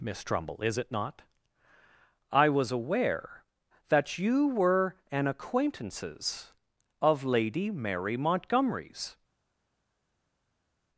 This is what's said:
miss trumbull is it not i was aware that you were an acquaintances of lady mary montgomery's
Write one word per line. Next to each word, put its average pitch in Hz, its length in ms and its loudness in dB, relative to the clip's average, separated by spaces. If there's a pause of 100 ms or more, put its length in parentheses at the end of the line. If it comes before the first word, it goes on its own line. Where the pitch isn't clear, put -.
miss 107 240 -8
trumbull 80 360 -4
is 110 160 -2
it 123 140 -6
not 113 300 -4 (1080)
i 147 180 6
was 139 220 2
aware 123 760 -4 (420)
that 147 300 2
you 247 300 2
were 190 500 2 (140)
an 143 160 0
acquaintances - 1300 -4 (500)
of 147 220 4
lady 127 460 0
mary 107 460 -2
montgomery's 175 1000 -2 (1800)